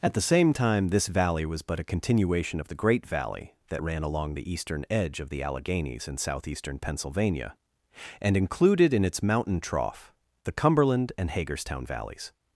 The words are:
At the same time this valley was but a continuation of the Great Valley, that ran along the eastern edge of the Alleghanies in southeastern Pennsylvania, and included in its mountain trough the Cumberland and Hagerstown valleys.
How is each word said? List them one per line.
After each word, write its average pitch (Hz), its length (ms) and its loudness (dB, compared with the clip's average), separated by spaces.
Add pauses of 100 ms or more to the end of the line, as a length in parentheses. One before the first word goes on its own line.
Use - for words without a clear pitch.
At 110 120 0
the 107 60 2
same 170 300 6
time 110 360 2
this 98 180 4
valley 87 400 0
was 78 160 -4
but 82 180 -4
a 82 40 -6
continuation 87 760 0
of 76 100 -6
the 82 60 -12
Great 110 320 2
Valley, 55 480 -6 (140)
that 73 140 -6
ran 80 240 -4
along 76 300 -2
the 76 180 -8
eastern 80 400 -6
edge 95 300 -2
of 69 100 -10
the 69 120 -6
Alleghanies 69 640 -4
in 69 120 -8
southeastern 69 600 -6
Pennsylvania, 76 760 -4 (640)
and 101 160 2
included 170 560 4
in 101 120 4
its - 180 -2
mountain 101 360 0
trough - 540 -4 (320)
the - 80 -6
Cumberland 135 640 4
and 85 140 -2
Hagerstown 73 560 -4
valleys. 55 440 -10 (240)